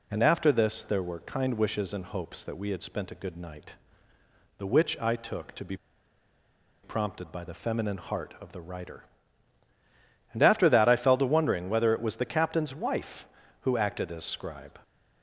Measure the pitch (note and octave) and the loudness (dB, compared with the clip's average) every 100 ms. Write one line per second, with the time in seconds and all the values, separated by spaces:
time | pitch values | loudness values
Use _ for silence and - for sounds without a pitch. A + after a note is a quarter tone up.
0 | _ G#2+ B2+ E3 D#3 A#2 A2 - - G2+ | _ 2 4 6 4 4 2 0 -2 -2
1 | F2 E2+ - C#3 C3 A2 G#2+ - G2 G2+ | -2 -8 -8 -4 -2 2 0 0 -4 -4
2 | F2+ G2 E2 - - D#2 G2+ F#2 - G#2+ | -6 -6 -6 -10 -10 -6 -4 -4 -4 -6
3 | F#2 - F#2+ E2+ E2+ D2+ - - _ _ | -6 -8 -8 -8 -12 -12 -16 -20 _ _
4 | _ _ _ _ _ _ G2 C3 E3 - | _ _ _ _ _ _ 2 4 2 -2
5 | A#2 A#2 - F#2 - - F#2 F#2+ _ _ | -2 -2 -4 -8 -8 -12 -8 -8 _ _
6 | _ _ _ _ _ _ _ _ - A#2 | _ _ _ _ _ _ _ _ -6 -2
7 | G#2+ - F2 F2+ F2 E2+ A#2 A2+ G#2+ G2 | -2 -4 -10 -8 -10 -6 -2 0 -2 -4
8 | - G2 D#2 - F2+ F#2 E2 F2+ F2+ C#2 | -4 -6 -6 -12 -14 -12 -10 -10 -10 -14
9 | - _ _ _ _ _ _ _ _ _ | -20 _ _ _ _ _ _ _ _ _
10 | _ _ _ A2+ D#3 G#3+ E3+ A#2+ G#2+ A#2+ | _ _ _ 4 6 6 6 8 6 6
11 | C3+ B2+ C3 D#3 D3+ F#2 F#2 A2 A2+ A2 | 6 4 4 2 2 -2 0 2 2 2
12 | A2+ - B2 D#3+ D#3+ E3 D3+ C3+ A#3+ E3+ | -2 -4 -2 0 0 0 -2 -4 -4 -4
13 | - - - _ - _ C3 A#2+ G#2 - | -6 -18 -20 _ -20 _ -2 0 0 -2
14 | F2 E2 - - F2+ D2 C#2+ - _ _ | -6 -6 -8 -8 -8 -10 -16 -20 _ _
15 | _ _ | _ _